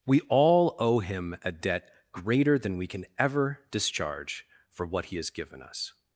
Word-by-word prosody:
"We 135 Hz, +3 st, +5 dB
all 170 Hz, +5 st, +6 dB
owe 115 Hz, +1 st, +4 dB
him 90 Hz, -4 st, -5 dB
a 95 Hz, -, -2 dB
debt 80 Hz, -1 st, -4 dB, 0.2 s
greater 130 Hz, +10 st, +3 dB
than 105 Hz, -7 st, -4 dB
we 90 Hz, 0 st, -5 dB
can 90 Hz, -1 st, -9 dB
ever 140 Hz, +1 st, +1 dB
discharge 105 Hz, -3 st, -3 dB, 0.2 s
for 90 Hz, -, -7 dB
what 85 Hz, -, -4 dB
he -, -, -8 dB
has -, -, -4 dB
given -, -, -11 dB
us. -, -, -8 dB
115 Hz, 175 wpm, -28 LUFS, 90-140 Hz, 0.2 s, all